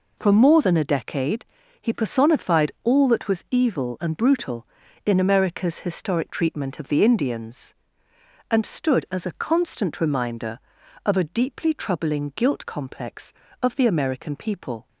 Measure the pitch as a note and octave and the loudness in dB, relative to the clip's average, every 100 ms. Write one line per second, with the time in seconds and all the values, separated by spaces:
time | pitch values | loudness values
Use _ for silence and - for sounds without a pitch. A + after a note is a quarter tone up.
0 | _ _ G#3 G3+ C4+ D#4+ G#3 E3+ D3+ C#3 | _ _ 4 6 6 6 4 2 2 -2
1 | - C#3+ C3 A3+ - _ _ _ - - | -2 -4 -2 -4 -8 _ _ _ -6 -2
2 | A3 - D4 D4+ - E3 D3+ - - C#4 | -2 2 2 2 2 2 2 -2 0 2
3 | C4+ A#3+ - F#3 - B3 B3 D#3+ B2 B2 | 4 2 0 -4 0 0 0 0 -6 -4
4 | E3 D#3+ A#3+ C4+ - A#2 _ _ _ _ | -4 0 2 2 -2 -8 _ _ _ _
5 | - F#3 F#3 G3 F#3+ - F3+ - F3 - | 0 2 4 2 2 -2 -4 -4 -8 -6
6 | - E3+ - - E3 D3+ C3+ - C#3+ D3 | -2 -2 -2 -2 -2 -2 -8 -8 -2 2
7 | A3 A3 C3+ A#2 A2+ A#2 - _ _ _ | 4 2 0 -4 -10 -14 -16 _ _ _
8 | _ _ _ _ _ A3 - - - G#3 | _ _ _ _ _ -2 -2 -4 0 0
9 | - - - - - E4+ F4 - F#3 - | 0 -6 -6 -8 -2 0 0 -2 -4 -2
10 | D#3 C#3 A#2+ A#2 A#2 A2+ _ _ - - | -2 0 -2 -4 -8 -8 _ _ -20 -6
11 | - F#3 E3 A3+ C4 - D#4+ D#4 - F3 | -2 0 -2 -2 -4 -2 -4 -4 -4 -4
12 | D#3+ D3+ D3 - B3+ - - - C3+ - | -2 -2 -4 -2 -2 -2 -8 -8 -10 -10
13 | A#2+ - - _ _ _ B3 - B3 E3 | -12 -12 -20 _ _ _ -4 0 0 2
14 | C3+ B2+ - C#3+ - G3 - A2+ _ _ | -2 -4 -6 -6 -6 -6 -8 -10 _ _